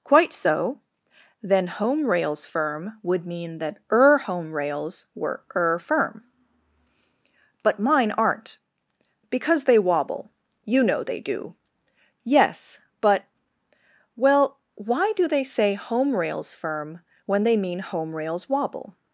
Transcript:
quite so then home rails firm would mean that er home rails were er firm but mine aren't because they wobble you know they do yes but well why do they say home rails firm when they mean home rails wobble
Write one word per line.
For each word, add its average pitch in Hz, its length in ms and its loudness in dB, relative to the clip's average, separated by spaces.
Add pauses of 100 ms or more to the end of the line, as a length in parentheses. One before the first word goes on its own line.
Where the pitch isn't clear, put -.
quite 302 300 6
so 165 460 -2 (600)
then 190 260 2
home 254 380 -2
rails 165 400 -2
firm 160 580 -6
would 175 220 -2
mean 170 340 -8
that 160 180 -6 (140)
er 269 280 6
home 175 320 -6
rails 147 540 -6 (100)
were - 280 -6 (120)
er 170 240 0
firm - 440 -2 (1400)
but - 160 2
mine 240 320 2
aren't - 460 -2 (720)
because 294 340 0
they 240 160 6
wobble 175 520 0 (340)
you 254 180 2
know 175 200 0
they 90 160 -6
do - 360 -8 (680)
yes - 560 2 (200)
but 202 260 2 (920)
well 277 440 2 (160)
why 269 400 -2
do 359 120 0
they 285 160 0
say 208 320 0
home 254 400 -2
rails 160 380 -4
firm 156 480 -8 (240)
when 202 180 2
they 233 120 4
mean 185 240 -2
home 160 360 -6
rails 160 340 -6
wobble 269 460 -4 (180)